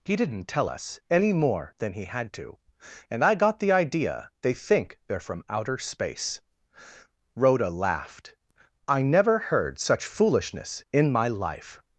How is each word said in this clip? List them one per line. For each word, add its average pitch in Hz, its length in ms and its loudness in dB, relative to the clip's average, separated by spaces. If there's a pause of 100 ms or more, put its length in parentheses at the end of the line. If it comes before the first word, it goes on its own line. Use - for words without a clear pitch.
"He 196 120 0
didn't 127 320 -4
tell 135 200 -2
us - 320 -10 (120)
any 196 240 4
more 120 440 0
than 104 140 -4
he 98 140 -10
had 117 280 -8
to, - 240 -14 (520)
and 117 120 -2
I 202 120 4
got 208 260 2
the 196 120 2
idea 143 580 0 (120)
they 127 120 2
think - 440 0 (100)
they're 95 120 -4
from 87 300 -10
outer 107 260 -4
space." - 640 -8 (960)
Rhoda 123 320 4
laughed. 87 640 -4 (540)
"I 139 140 2
never 196 360 4
heard 82 400 -2
such - 280 0
foolishness - 840 0
in 147 200 4
my 117 160 2
life." 95 540 -8 (160)